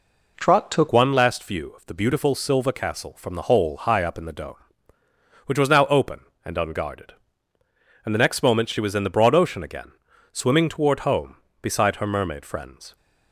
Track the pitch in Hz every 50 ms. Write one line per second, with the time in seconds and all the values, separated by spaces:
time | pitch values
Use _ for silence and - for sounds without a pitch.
0 | _ _ _ _ _ _ _ - - - 175 214 - - - - 156 - - 117
1 | 123 139 139 127 123 123 - - - - 101 82 71 62 - - _ - 87 85
2 | 101 123 147 - - 143 131 - - - 139 131 120 135 - - - 87 78 -
3 | - - - - - - 90 85 - - 127 107 85 78 71 - - 117 113 101
4 | 87 82 - - 82 80 78 80 78 69 62 _ _ _ _ _ _ _ _ _
5 | _ _ _ _ _ _ _ _ _ - 135 143 139 135 151 143 139 - 143 139
6 | 120 - 76 65 _ _ _ _ _ 87 85 85 82 80 80 90 80 71 65 64
7 | - - - _ _ _ _ _ _ _ _ _ _ _ _ _ _ _ _ _
8 | _ 113 107 107 127 156 - - - 127 113 113 117 - - 127 107 101 95 104
9 | 98 95 - 110 110 120 131 170 180 - - 101 80 73 - 65 62 - _ _
10 | _ _ _ _ _ _ _ - - - 131 160 170 151 - - 151 143 139 -
11 | - 143 123 85 71 67 - _ _ _ _ _ - 107 - - 110 101 - -
12 | 107 104 101 101 98 85 73 71 - - - 80 69 65 67 64 - - _ _
13 | _ _ _ _ _ _